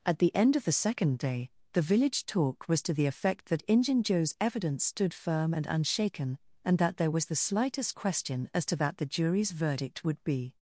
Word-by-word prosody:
At 175 -3 +1
the 175 0 +3
end 245 +8 +6
of 290 - -1
the 165 - +2
second 160 - +2
day 125 -1 -4 0.2
the 175 - +3
village 230 - +2
talk 150 -10 -1
was 165 -3 +2
to 170 - -1
the 150 -1 +1
effect 190 +7 -1
that 165 -3 -2
Injun 245 +3 +4
Joe's 175 -8 +1
evidence 205 - -1
stood 190 -5 0
firm 160 0 -1
and 155 -2 -2
unshaken, 150 -3 -1 0.3
and 180 0 +4
that 170 -1 +2
there 160 -2 +1
was 160 0 +1
the 160 - -5
slightest 240 - 0
question 140 - -3
as 175 - 0
to 175 - 0
that 145 -3 -1
the 155 - -2
jury's 170 +7 0
verdict 150 -3 -4
would 155 -1 -3
be. 130 -4 -3
165 Hz, 205 wpm, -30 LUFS, 150-200 Hz, 0.3 s, end